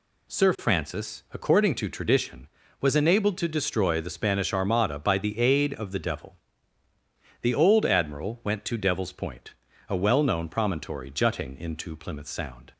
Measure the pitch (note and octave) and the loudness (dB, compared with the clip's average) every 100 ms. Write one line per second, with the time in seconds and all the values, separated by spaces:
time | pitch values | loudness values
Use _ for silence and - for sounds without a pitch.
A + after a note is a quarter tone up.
0 | _ _ _ - G3 - - F2 D#2 G2 | _ _ _ 2 2 4 2 2 0 -6
1 | A2 - _ - - F3+ G#3 A#2+ F#2+ - | -8 -12 _ -8 4 4 4 0 -4 -4
2 | F#2 B2+ - B1+ C2 _ _ _ C#3 C#3+ | 2 2 0 -12 -18 _ _ _ 2 4
3 | D3+ G3+ G3+ E3+ E3 D3+ - A2+ F#2 E2 | 4 4 2 -2 -4 -2 -2 0 2 2
4 | E2 - G#2+ G2 F#2 F#2+ F#2+ A#2 G2 D2 | -2 -2 0 0 0 -2 0 2 0 0
5 | F2 G2 G#2+ G#2 A#2+ C#3 C#3+ - G2 F#2+ | 0 0 0 0 2 2 0 -4 -6 -4
6 | D#2+ D2+ F#2 _ _ _ _ _ _ _ | -4 -6 -10 _ _ _ _ _ _ _
7 | _ _ _ _ A#2+ B2+ F3 A3 D3 F#2+ | _ _ _ _ 0 4 4 4 4 2
8 | D2+ C#2+ F#2 A#2 G#2 G#2+ - A#2 F#2+ F2+ | 0 -4 -6 -4 -4 -4 -4 0 0 0
9 | F2+ - E2+ B1 - _ _ _ - F#2+ | -4 -6 -8 -8 -18 _ _ _ -4 0
10 | G2+ C3 D3 E2 E2 - G#2+ E2 - D2 | 4 4 2 0 -2 -2 -2 -2 -6 -8
11 | C2+ C#2+ A#2 - C#2 C2+ E2+ D#2 - D#2+ | -8 0 0 0 -8 -6 -6 -6 -8 -8
12 | - D2 D2 - C#2+ B1 - | -8 -8 -8 -8 -8 -10 -20